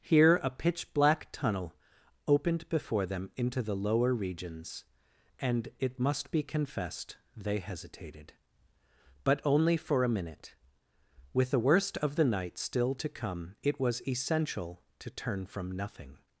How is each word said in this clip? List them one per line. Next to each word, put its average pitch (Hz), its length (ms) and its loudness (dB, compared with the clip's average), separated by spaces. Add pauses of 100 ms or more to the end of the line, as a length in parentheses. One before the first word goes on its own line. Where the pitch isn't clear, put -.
Here 160 400 6
a - 80 -2
pitch - 460 -4
black 147 360 2
tunnel 98 440 -2 (520)
opened 156 420 2
before 110 360 0
them 92 300 -4
into 123 260 -2
the 107 140 -2
lower 110 380 2
regions, 87 720 -6 (560)
and 120 300 -2 (100)
it 127 200 -2
must 135 320 -2
be 156 120 0
confessed - 760 -6 (200)
they 104 220 -2
hesitated. 78 760 -10 (920)
But 143 220 4
only 160 320 6
for 131 260 2
a 123 60 2
minute. 85 460 -4 (760)
With 127 180 2
the 131 80 4
worst 151 400 4
of 147 160 -2
the 160 100 4
night 95 320 0
still 127 380 -2
to 127 120 -6
come 90 560 -6
it 143 160 0
was 123 280 -2
essential 123 760 -2 (180)
to - 100 -12
turn 98 360 -4
from 92 260 -6
nothing. 92 460 -8 (220)